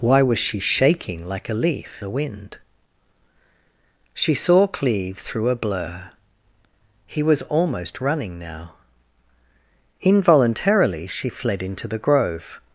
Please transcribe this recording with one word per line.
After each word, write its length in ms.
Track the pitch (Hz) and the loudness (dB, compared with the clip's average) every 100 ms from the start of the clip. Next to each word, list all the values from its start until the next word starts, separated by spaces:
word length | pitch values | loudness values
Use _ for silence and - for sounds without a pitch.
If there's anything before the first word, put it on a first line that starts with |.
Why 220 | 117 135 | 4 4
was 160 | 135 113 | 4 2
she 180 | - 101 | -2 -4
shaking 680 | - - 135 175 - 82 85 | -4 2 4 2 -4 -8 -6
like 200 | 95 - | -8 -4
a 60 | |
leaf 480 | 110 165 117 - - | -2 -2 -4 -10 -12
the 100 | 101 | -8
wind? 480 | 120 151 92 92 - _ _ _ _ _ _ _ _ _ _ _ _ _ _ _ | -6 -6 -10 -14 -18 _ _ _ _ _ _ _ _ _ _ _ _ _ _ _
She 220 | - - | -4 0
saw 320 | 139 - 180 196 | 0 4 6 4
Cleve 520 | - 135 104 92 95 | 0 -2 0 -4 -8
through 300 | - 113 113 | -8 -2 0
a 60 | |
blur. 560 | 123 110 95 82 90 90 _ _ _ _ _ _ _ _ _ _ | 0 -2 -2 -4 -10 -14 _ _ _ _ _ _ _ _ _ _
He 160 | 151 | -2
was 180 | 151 147 | 2 2
almost 560 | - 151 175 101 87 - | 2 0 0 -2 -6 -6
running 400 | 135 160 104 85 | -4 -2 -6 -8
now. 340 | 85 80 85 _ _ _ _ _ _ _ _ _ _ _ _ _ | -10 -10 -12 _ _ _ _ _ _ _ _ _ _ _ _ _
Involuntarily 1040 | 180 202 180 151 120 113 196 208 131 80 90 | 2 4 6 6 6 2 0 2 2 -2 -8
she 240 | - 127 | -6 -8
fled 320 | - 117 98 | -4 -4 -2
into 260 | 95 95 101 | -4 -6 -6
the 100 | 110 | -4
grove. 640 | - 143 98 82 - - _ | 2 2 2 -4 -10 -20 _